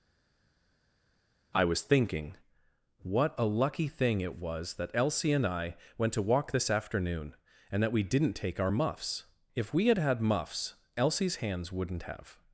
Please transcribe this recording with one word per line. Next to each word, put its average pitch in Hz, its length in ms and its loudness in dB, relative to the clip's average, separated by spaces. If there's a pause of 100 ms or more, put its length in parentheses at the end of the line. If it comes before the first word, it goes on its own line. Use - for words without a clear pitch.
(1600)
I 92 80 6
was 85 180 2
thinking 92 540 0 (640)
what 117 400 0
a 117 80 2
lucky 127 400 0
thing 117 360 0
it 87 180 -6
was 82 340 -6
that 87 180 -6
Elsie 147 400 0
and 135 140 2
I 85 300 -2 (220)
went 113 160 0
to 113 80 0
walk 123 320 2
this 127 180 0
afternoon, 87 680 -2 (340)
and 101 140 2
that 113 80 2
we 110 120 2
didn't 127 300 2
take - 240 -4
our 95 140 2
muffs. - 540 -2 (320)
If 113 180 -4
we 202 140 4
had 226 100 4
had 135 240 2
muffs, 104 540 -2 (200)
Elsie's 160 420 0
hands 90 340 -4
wouldn't 92 320 -4
have - 360 -12 (140)